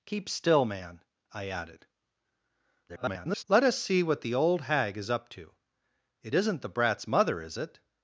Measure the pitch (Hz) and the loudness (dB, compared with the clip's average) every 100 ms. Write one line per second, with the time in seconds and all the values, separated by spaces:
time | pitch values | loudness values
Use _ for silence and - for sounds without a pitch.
0 | - 208 190 - 170 156 120 98 87 87 | -6 -8 -6 -2 4 6 4 -2 -10 -16
1 | _ _ _ 107 98 92 82 78 _ _ | _ _ _ -10 -6 -6 -8 -16 _ _
2 | _ _ _ _ _ _ _ _ _ - | _ _ _ _ _ _ _ _ _ -8
3 | - - 113 - - 202 269 233 - 185 | -6 -6 -6 -6 2 4 4 0 0 2
4 | 165 147 117 123 160 180 123 151 107 98 | 2 0 0 2 2 2 0 0 0 -4
5 | 101 120 _ - 80 _ _ _ _ _ | -4 -4 _ -18 -18 _ _ _ _ _
6 | _ _ 113 143 214 165 107 120 120 104 | _ _ -2 0 0 -4 -4 0 2 0
7 | - 139 202 90 80 - 160 - _ _ | 0 2 2 0 -6 -8 -8 -12 _ _